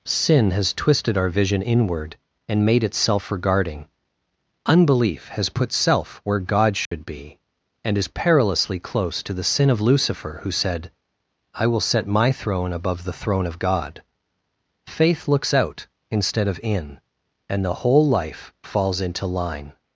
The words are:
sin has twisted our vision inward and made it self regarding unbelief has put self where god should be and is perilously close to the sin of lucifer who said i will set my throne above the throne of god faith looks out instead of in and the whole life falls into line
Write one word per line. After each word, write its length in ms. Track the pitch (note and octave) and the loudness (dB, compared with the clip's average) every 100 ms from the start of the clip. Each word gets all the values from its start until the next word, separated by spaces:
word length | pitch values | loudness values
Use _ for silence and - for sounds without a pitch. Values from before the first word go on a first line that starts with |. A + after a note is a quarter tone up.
sin 460 | - - - D3+ G#2 | -6 -4 2 4 4
has 240 | F#2 F#2+ | 2 -2
twisted 420 | - - D3 - | -2 0 2 2
our 140 | F#2+ F#2 | 0 0
vision 320 | F2+ F#2+ G2 | 2 2 0
inward 540 | A2 A#2 G#2 E2 D#2 - _ _ - | 2 2 2 -2 -6 -14 _ _ -4
and 180 | G#2 | 2
made 180 | G#2 A#2+ | 4 4
it 120 | A2 | 0
self 340 | - - G#2 - | -2 0 0 -2
regarding 560 | G2 F#2 F#2+ E2 D2+ D2+ _ _ _ _ _ _ _ | -2 0 2 0 -6 -14 _ _ _ _ _ _ _
unbelief 640 | - E3 D#3+ B2+ A#2 D2 - | 4 6 6 4 2 -2 -8
has 200 | - F#2+ | -6 -4
put 220 | - A#2+ | -4 -4
self 500 | - - B2 - - | -2 0 0 -2 -8
where 160 | - G2+ | -2 -2
god 360 | F#2+ G#2 A2 | 0 2 2
should 300 | G2 - D2+ | 2 -6 -8
be 320 | D2+ C#2+ D2 - _ _ _ _ | -8 -12 -12 -20 _ _ _ _
and 140 | A2 G2+ | -2 -2
is 100 | - | -2
perilously 720 | - F3 D#3+ G#2+ F2 - F2+ | -4 2 4 2 0 -2 -4
close 420 | - A#2 F2+ - | -4 -2 -2 -4
to 120 | - | -6
the 100 | F#2 | -4
sin 260 | F2+ - C#3 | -2 2 2
of 120 | A2+ | 4
lucifer 580 | A2 C#3 - F#2+ D#2+ D#2 | 4 2 0 -6 -8 -8
who 100 | G2 | -6
said 400 | - F#2+ E2+ E2 _ _ _ _ _ _ | -4 -2 -4 -8 _ _ _ _ _ _
i 140 | - A#2 | -2 0
will 120 | A2+ | 0
set 280 | - A2+ G2+ | 0 -2 2
my 240 | G#2 A#2+ | 2 4
throne 420 | C3+ A2 F#2 F2+ | 0 -2 -2 -2
above 300 | E2+ F#2 F2+ | -4 -4 -4
the 100 | F2 | -6
throne 320 | - A2 F#2+ | -6 -2 0
of 140 | F2+ E2+ | -2 -2
god 420 | F#2 F#2 D2 - _ _ _ _ _ _ _ _ - | 0 0 -2 -14 _ _ _ _ _ _ _ _ -20
faith 400 | - E3 E3 - | 0 2 2 0
looks 260 | C#3+ - | 0 2
out 320 | C#3 E2 - - _ _ | 0 0 -6 -20 _ _
instead 380 | A2 - A2 G2+ | -2 0 0 -2
of 120 | F2+ | -2
in 360 | A2+ G2+ D2 C#2+ _ _ _ _ _ | -2 -2 -4 -14 _ _ _ _ _
and 160 | G2 | -2
the 180 | F#2 - | -2 0
whole 260 | A#2+ C#3 D3+ | 4 4 4
life 440 | G#2 D#2 - - _ | 0 -2 -10 -20 _
falls 400 | - G#2+ G2 F#2 | -6 -2 0 -2
into 260 | F#2 F2 F#2 | -4 -4 -4
line 460 | F2+ F2 D2 C#2+ - _ | -2 -4 -6 -12 -20 _